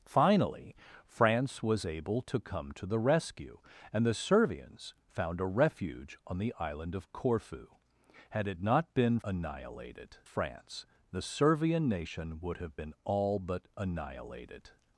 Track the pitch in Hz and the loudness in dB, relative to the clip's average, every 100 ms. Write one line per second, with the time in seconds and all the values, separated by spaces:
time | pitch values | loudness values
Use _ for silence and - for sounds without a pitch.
0 | - 139 165 208 101 - - - - - | 2 4 6 6 4 -2 -14 -18 -20 -20
1 | _ - 113 117 131 - 110 110 90 80 | _ 6 6 6 0 -2 0 2 0 -4
2 | 80 113 - 120 - 87 69 73 95 113 | -2 -4 -2 -4 -4 -6 -6 -10 -4 0
3 | 120 160 - - 135 - - - - 107 | 4 2 0 -12 -14 -16 -20 -20 -4 2
4 | 117 110 - 202 202 78 65 - - _ | 2 0 4 4 4 0 -10 -16 -18 _
5 | _ - 85 87 95 98 156 - 90 60 | _ -4 -4 0 0 4 2 2 -6 -6
6 | 69 - - 90 110 - 80 73 85 95 | -14 -16 -8 -4 -4 -4 -6 -4 -6 -6
7 | - - 127 113 - 65 - - _ _ | -8 -2 0 0 -2 -14 -14 -20 _ _
8 | _ - - 110 98 87 101 135 165 - | _ -20 -8 -4 -4 -2 2 2 2 2
9 | 117 117 104 90 82 67 62 60 60 - | 4 4 0 -2 -4 -6 -10 -10 -12 -14
10 | - - - - 78 57 _ - - _ | -18 -20 -8 -4 -4 -6 _ -16 -16 _
11 | _ 90 - - 147 156 160 165 147 92 | _ -8 -6 2 4 4 2 2 2 0
12 | 80 - 82 80 90 82 87 - 78 - | -4 -8 -8 -6 -6 -6 -8 -8 -12 -10
13 | - 101 101 101 90 90 _ - 95 85 | -4 -2 0 -2 -2 -6 _ -6 -4 -2
14 | 69 65 60 60 58 - - _ _ | -6 -8 -10 -12 -14 -16 -18 _ _